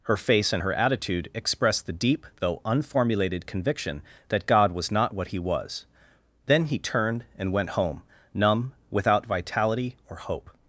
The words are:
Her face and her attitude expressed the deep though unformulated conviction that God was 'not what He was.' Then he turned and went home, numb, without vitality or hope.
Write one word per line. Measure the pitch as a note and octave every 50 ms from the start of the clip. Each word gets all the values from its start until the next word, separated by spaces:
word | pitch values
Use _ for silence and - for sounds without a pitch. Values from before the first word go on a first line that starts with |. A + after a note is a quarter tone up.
| _
Her | - A2
face | - - - A#2+ G#2+ G2+ - -
and | F2+
her | E2+ F#2+
attitude | F2+ - A2+ C3 C3+ - - - F#2 F2 D2+ -
expressed | - A2+ - - - - B2+ A2 G2+ - -
the | -
deep | F2 E2+ - B2 D3 - - - _ _
though | F#2+ F2 E2+ - _
unformulated | A2 A#2 C#3+ D3 - - C#3 A#2+ A#2 A2+ G2+ F#2+ F#2 F2+ F2+ E2
conviction | - - F#2+ F2+ C3+ - - - F2 D2+ D2 - - - - _ _
that | A2 G2+ -
God | - A#2+ G#2+ G#2 F#2+
was | F2 F2 E2+ -
'not | G#2 G#2 A#2 A2
what | - F#2+ F2+ -
He | G2+ F#2
was.' | E2+ F2+ E2+ C#2 - - - - - _ _ _ - - _ _ _ _ _ _ _
Then | - C#3 D#3+ E3
he | C#3+ D3 G2+
turned | - - - A#2+ A2 A2+ A#2 A#2+ A#2 _ _ -
and | G2 F#2+
went | F#2 G2+ F#2+ -
home, | - - F#2+ E2 C#2+ - - _ - - _ _ -
numb, | F#2+ G#2 G#2+ G#2+ A2+ B2 C3 - _ _ _
without | G2+ G2+ F#2+ A2+ G#2 G#2 -
vitality | A2+ G2 F2+ F2 - - A2+ G#2+ A2 A2+ B2 B2+ B2 - _ _ -
or | F2+
hope. | - - - F2+ - - - _ _ _